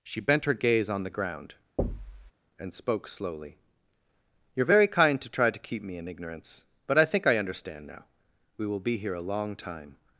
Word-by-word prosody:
She - - -8
bent 145 +7 +3
her 145 - +3
gaze 115 -4 +2
on 100 -2 -2
the 95 - -6
ground, 90 -8 -6 1.0
and - - -10
spoke - - -3
slowly. 75 -3 -9 1.0
"You're 130 +9 +4
very 205 0 +9
kind 155 -8 +5
to 125 - -10
try 120 -1 +4
to - - -11
keep 115 -3 -8
me 95 -3 -10
in 85 0 -10
ignorance, 85 -2 -11 0.2
but 135 - +2
I 160 - +9
think 195 +5 -1
I 115 - +6
understand 95 -7 -7
now. - - -16 0.5
We 110 - -4
will 105 -1 -3
be 120 +4 -1
here 100 -2 -5
a 85 - -7
long 105 +2 -4
time." 80 -8 -12
105 Hz, 195 wpm, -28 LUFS, 90-130 Hz, 1.0 s, very